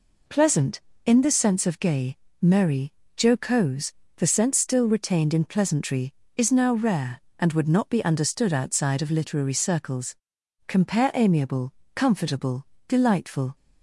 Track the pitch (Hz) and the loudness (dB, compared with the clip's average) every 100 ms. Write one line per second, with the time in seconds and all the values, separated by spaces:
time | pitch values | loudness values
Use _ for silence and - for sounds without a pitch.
0 | _ _ _ - 311 190 - - - - | _ _ _ 2 2 2 0 -4 -18 -6
1 | - 240 285 - 220 185 180 160 180 139 | 4 4 4 2 0 0 -2 -2 -2 -2
2 | 127 - - _ 175 196 180 135 139 _ | -4 -8 -20 _ 2 4 2 0 -6 _
3 | - - 233 240 - 247 156 131 - - | -20 0 2 2 0 0 0 -2 -8 -12
4 | - - 160 - 240 - - 254 233 214 | -20 -4 -2 2 0 0 0 0 2 0
5 | - 175 151 160 156 208 196 143 - 131 | 0 0 2 0 0 -2 -2 -2 -2 -4
6 | 131 _ - - 233 254 254 233 226 165 | -6 _ -12 -4 0 2 2 0 0 -2
7 | 127 123 - - 170 156 151 170 - 233 | -4 -10 -18 -2 0 2 2 0 2 -2
8 | 170 156 151 - 226 143 131 - 139 135 | 0 0 -2 -2 -2 0 -2 -2 -2 -2
9 | 151 160 151 151 135 135 - 165 - 127 | -2 -4 -2 -4 -2 -2 -2 -2 -4 -8
10 | 123 - _ _ _ _ - 190 175 214 | -8 -14 _ _ _ _ -2 0 2 2
11 | 269 262 214 160 135 131 127 - - - | 0 2 2 2 0 -4 -6 -12 -16 -2
12 | 269 196 160 139 135 127 - - - 254 | 0 0 -2 -4 -4 -6 -10 -20 -2 0
13 | 247 190 - - 131 - _ _ | 2 0 -2 -6 -6 -8 _ _